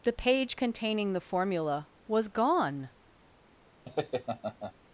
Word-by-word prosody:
The 235 - +3
page 255 +2 +3
containing 220 -5 0
the 180 - -1
formula 165 -6 -1 0.2
was 220 0 +2
gone! 210 - +2
215 Hz, 85 wpm, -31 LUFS, 180-235 Hz, 0.2 s, The